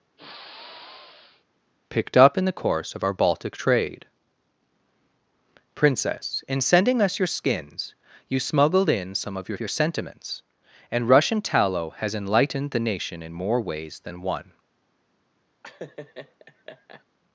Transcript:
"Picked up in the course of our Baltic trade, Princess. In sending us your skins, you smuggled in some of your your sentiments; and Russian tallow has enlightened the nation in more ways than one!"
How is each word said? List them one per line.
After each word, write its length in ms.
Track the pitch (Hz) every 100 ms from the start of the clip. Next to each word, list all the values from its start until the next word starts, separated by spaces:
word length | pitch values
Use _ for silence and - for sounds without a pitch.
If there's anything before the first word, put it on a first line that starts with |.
| _ _ - - - - - - - - - - - _ _ _ _ _ _
"Picked 280 | 117 - -
up 200 | 139 -
in 80 |
the 80 | 185
course 420 | - 104 82 82
of 80 | 95
our 100 | 98
Baltic 400 | 95 92 82 107
trade, 540 | - - 120 92 85 - _ _ _ _ _ _ _ _ _ _ _ _ _ _ _ _
Princess. 680 | - 147 123 92 - - - -
In 120 | 135
sending 420 | 131 180 208 254
us 180 | 196 -
your 80 | 185
skins, 680 | - 139 98 71 92 - _ _ - _
you 120 | 131
smuggled 500 | - 147 151 185 185
in 260 | 110 92
some 220 | 95 - 95
of 100 | 95
your 120 | 101
your 120 | 110
sentiments; 760 | - 156 139 85 - - - _ _ _ - _
and 180 | 120 120
Russian 320 | 131 - 220
tallow 540 | - 131 101 90 82 -
has 160 | 107
enlightened 580 | 104 98 110 143 139 143
the 80 | 120
nation 440 | 117 95 - 85
in 100 | 82
more 260 | 85 95 123
ways 420 | 95 78 80 -
than 200 | 92 87
one!" 320 | 92 78 95 _ _ _ _ _ _ _ _ _ _ _ - - 160 - 143 - 139 _ - _ - - _ - _ _ _